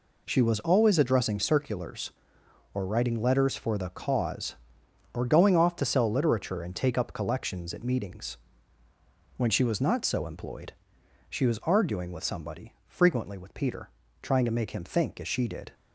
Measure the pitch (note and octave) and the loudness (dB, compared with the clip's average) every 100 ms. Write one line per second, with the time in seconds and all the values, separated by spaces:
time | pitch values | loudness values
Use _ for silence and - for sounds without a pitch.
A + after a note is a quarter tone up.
0 | _ _ - C#3 A2+ G#2+ D#3+ F#3+ A3 E3 | _ _ -2 2 2 2 2 4 4 4
1 | B2+ C3 A#2 G#2 - D3+ - G#2+ - - | 4 2 2 -4 0 0 0 -6 -6 -10
2 | - _ _ _ _ _ _ G2+ F#2+ A2 | -12 _ _ _ _ _ _ -6 -2 0
3 | A#2+ A#2 A#2+ C3 C3+ - A#2+ G#2 F#2 - | 0 0 2 2 2 0 -2 -2 -2 -6
4 | - B2+ E2 D#2+ - - - - _ _ | -2 0 -2 -4 -10 -12 -20 -20 _ _
5 | _ A#2+ B2 D3+ G3+ F3 F3 - - C3+ | _ -4 4 6 6 6 4 2 0 2
6 | A#2 A#2 E3 A2 - F2 F2 F2+ C3 B2+ | 2 2 2 0 -2 -6 -6 0 0 0
7 | A#2 - G2+ B2+ - F#2 E2+ - B2 B2+ | -4 -2 -2 -2 -4 -6 -8 -6 -2 -2
8 | G2 F2+ - - _ _ _ _ _ _ | -4 -10 -14 -14 _ _ _ _ _ _
9 | _ _ _ - A#2+ - A#2+ G#2 C#3+ A#3+ | _ _ _ -2 0 2 2 2 0 0
10 | - G2 D#2+ E2 D#2+ A#1 - - _ _ | -2 -4 -4 -8 -10 -10 -12 -16 _ _
11 | _ _ _ - B2+ A2 - G3+ E3+ G2 | _ _ _ -2 0 0 2 2 2 -2
12 | F2+ E2+ - F2 D#2+ D#2 A#2 _ _ - | -4 -6 -6 -6 -6 -10 -14 _ _ 2
13 | F3+ A#2+ - G2+ F#2 - C3+ G#2 - _ | 4 4 -6 -10 -12 -4 -4 -4 -14 _
14 | _ _ - C3+ A#2+ A#2 G#2+ G2+ - E3+ | _ _ 0 2 2 0 -4 -6 -2 -2
15 | B2 - - - A#2 F2 - _ _ | -2 -6 -6 -2 -2 -4 -12 _ _